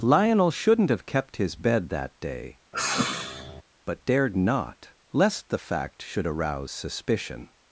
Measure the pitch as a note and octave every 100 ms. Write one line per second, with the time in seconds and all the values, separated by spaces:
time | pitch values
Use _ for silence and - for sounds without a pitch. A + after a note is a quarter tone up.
0 | A#2 D#3 G#3+ A3 F3+ - - A3+ F3 A2
1 | - C3+ - - F#2 - A#2 A#2 D#2+ D#2+
2 | C2+ _ D#2 B1+ A#1 - _ - - -
3 | - - - C2 C2+ - _ _ - E2+
4 | - C3 C3 F#2 F#2 C3 B1 - - _
5 | _ C3 G#3 - - G#2+ - E2 C#2 -
6 | - - E2 D#2 D#2 C#2+ C2+ - - -
7 | - A2 - A#1+ A1 _ _